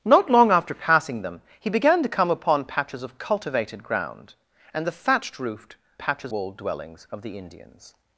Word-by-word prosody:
Not 295 - +6
long 240 -3 +8
after 175 -1 +3
passing 155 -8 +2
them 85 -3 -10 0.2
he 220 - -5
began 295 +11 +4
to 250 - -2
come 185 -5 +1
upon 155 -3 +1
patches 140 -1 -5
of 130 0 -13
cultivated 150 - -3
ground, - - -6 0.4
and 155 +2 -5
the - - 0
thatched 240 +9 -1
roofed, 115 -5 -9 0.2
patches - - -5
walled 95 -3 -7
dwellings 80 0 -9
of 105 - -12
the - - -10
Indians. 90 -3 -19
155 Hz, 175 wpm, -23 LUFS, -, 0.4 s, long